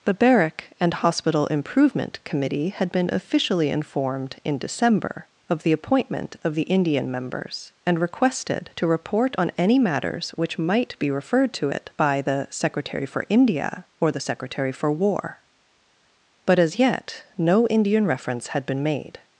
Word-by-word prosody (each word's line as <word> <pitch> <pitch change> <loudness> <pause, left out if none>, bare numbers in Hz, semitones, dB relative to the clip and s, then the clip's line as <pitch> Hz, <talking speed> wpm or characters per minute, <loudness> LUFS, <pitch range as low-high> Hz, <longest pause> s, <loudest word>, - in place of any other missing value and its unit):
The 200 - +2
Barrack 225 -7 +4
and 175 -1 +2
Hospital 160 -3 +2
Improvement 255 - +1
Committee 145 +2 -2
had 190 -2 -3
been 180 -1 0
officially 190 - +1
informed 135 -3 -3
in 150 -2 -2
December 195 - 0 0.2
of 170 -3 -1
the 165 - +2
appointment 245 - -1
of 165 -2 -1
the 160 - +1
Indian 165 -7 +1
members, 125 0 -7
and 175 -1 +2
requested 255 +2 -1
to 175 - 0
report 205 +10 0
on 175 -2 0
any 210 +10 +5
matters 200 -7 0
which 165 0 -3
might 190 +9 0
be 145 - 0
referred 245 - +1
to 145 - -2
it 140 - -5
by 140 -3 +2
the 140 0 -1
Secretary 145 -3 -3
for - - -4
India 215 -5 +2
or 160 -2 +3
the 140 - -6
Secretary 130 0 -4
for 150 +3 -1
War; 195 +7 -2 1.0
but 185 -1 +5
as 165 +4 +3
yet 255 -1 +1
no 180 +7 +4
Indian 215 -1 +3
reference 125 -8 -3
had 145 -4 -3
been 135 +1 -3
made. 150 -4 -3
165 Hz, 160 wpm, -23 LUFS, 145-205 Hz, 1.0 s, any